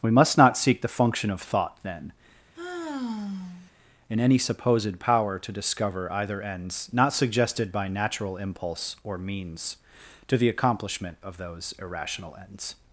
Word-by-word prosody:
We 115 - +2
must 140 +7 +7
not 130 -4 +10
seek 130 -3 +3
the 120 - -1
function 120 -3 +1
of 95 -2 -4
thought, - - -1
then, - - -9 2.0
in 110 0 0
any 130 +2 +7
supposed 115 -6 +1
power 110 -5 +3
to 105 +4 -10
discover 95 -2 -2
either 100 0 -3
ends 90 -3 -7
not 130 +3 +4
suggested 120 -5 +1
by 100 -1 -2
natural 100 -1 -3
impulse 90 -4 -6
or 100 -3 -7
means 90 -3 -7 0.5
to 130 - +4
the 120 -1 +4
accomplishment 105 -8 -1
of 95 -2 -13
those 85 -1 -9
irrational - - -7
ends. - - -9
105 Hz, 145 wpm, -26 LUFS, 95-120 Hz, 2.0 s, not